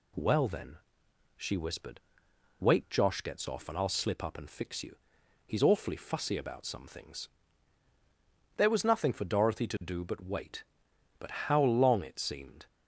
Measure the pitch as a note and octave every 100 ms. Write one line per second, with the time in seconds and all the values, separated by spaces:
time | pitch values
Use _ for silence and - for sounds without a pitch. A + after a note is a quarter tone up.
0 | _ - D#2+ D3+ A#2+ E2 - D#2 _ _
1 | _ _ _ _ - G2 D#2+ - - A1+
2 | _ _ _ _ _ _ G2 F3 - -
3 | G2 - - C#2+ - C2 - D#2+ F#2+ -
4 | - F2+ E2 - F2 - - - - -
5 | _ _ _ _ _ G#2+ C#3+ G3+ - D2
6 | - D#3 - G2+ C#2+ C2 - B1 C2+ -
7 | - - - _ _ _ _ _ _ _
8 | _ _ _ _ _ - G#3 A3 A3 A3+
9 | C#3 - F#2 G#2 A2+ G#2+ A#2+ G#2 F2 F2
10 | F2 G#2+ F#2 F#2+ - - - _ _ _
11 | _ _ - - - D3 C3+ A#2 C3 A2
12 | C#2 - - C#2 C2+ D2+ - _